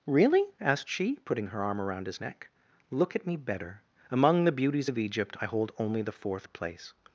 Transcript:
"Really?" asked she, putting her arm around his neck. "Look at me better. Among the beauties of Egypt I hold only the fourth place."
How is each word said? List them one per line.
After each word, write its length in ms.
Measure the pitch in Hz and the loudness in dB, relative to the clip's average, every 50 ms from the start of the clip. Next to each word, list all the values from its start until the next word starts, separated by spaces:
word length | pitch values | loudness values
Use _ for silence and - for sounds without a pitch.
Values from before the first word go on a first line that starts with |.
| _ | _
"Really?" 380 | - 135 143 196 277 330 392 403 403 _ _ | 4 4 6 6 8 6 4 2 2 _ _
asked 300 | - 139 139 139 - - | 0 0 0 0 -2 -8
she, 280 | - - 185 226 285 - _ | -4 -4 -2 -2 -2 -6 _
putting 240 | - 135 117 104 92 | -4 -4 -4 -4 -6
her 140 | 110 107 98 | -4 -4 -2
arm 160 | 101 101 101 | -2 -2 -2
around 280 | 98 98 92 95 92 | -2 -4 -4 -4 -6
his 160 | 95 90 - | -8 -8 -8
neck. 260 | 107 131 - _ - - _ _ _ _ _ _ _ _ | -10 -10 -10 _ -20 -20 _ _ _ _ _ _ _ _
"Look 260 | 131 135 175 180 - | 0 0 0 0 0
at 100 | 226 - | -6 -4
me 100 | 175 175 | -4 -6
better. 460 | 151 131 123 101 90 90 87 95 104 _ _ _ _ _ - | -6 -4 -6 -6 -6 -6 -12 -12 -18 _ _ _ _ _ -2
Among 360 | 123 127 139 151 170 175 170 | 2 6 6 6 6 6 4
the 160 | 170 147 131 | 4 2 2
beauties 280 | 135 139 143 147 135 | 0 0 0 0 -2
of 120 | - 127 117 | -2 -2 0
Egypt 380 | 110 101 - 113 101 - - - | -2 -2 -2 -2 -4 -4 -4 -8
I 60 | - | -6
hold 260 | 101 113 110 110 110 - - | -4 -2 -2 -2 -2 -2 -4
only 240 | 110 107 110 110 | -2 -2 0 -2
the 100 | 107 107 | -2 -4
fourth 400 | - - - 101 95 95 - - | -8 -6 -6 -4 -4 -4 -8 -14
place." 400 | _ - 87 85 87 90 - - - _ _ - | _ -8 -8 -8 -8 -10 -18 -20 -20 _ _ -20